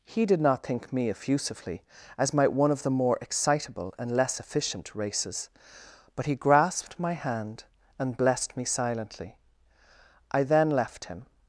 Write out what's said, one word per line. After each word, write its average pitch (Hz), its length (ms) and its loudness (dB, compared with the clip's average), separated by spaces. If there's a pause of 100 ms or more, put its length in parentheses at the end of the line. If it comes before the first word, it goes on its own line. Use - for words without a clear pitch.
He 226 200 0
did 190 160 4
not 135 220 4
think - 280 -4
me 123 180 0
effusively, 110 720 -4 (360)
as 135 160 0
might 143 180 4
one 143 200 4
of 139 120 -2
the 139 60 -2
more 127 320 2
excitable 123 760 -4
and 120 180 -4
less 127 240 2
efficient - 560 -6
races; 104 540 -6 (680)
but 127 100 -4
he 147 100 0
grasped 143 640 4
my 175 140 -2
hand 113 500 -6 (340)
and 131 200 -4
blessed 127 380 2
me 127 80 -6
silently. 113 720 -4 (960)
I 139 120 2
then 156 260 4
left 131 360 -2
him. 90 200 -12 (220)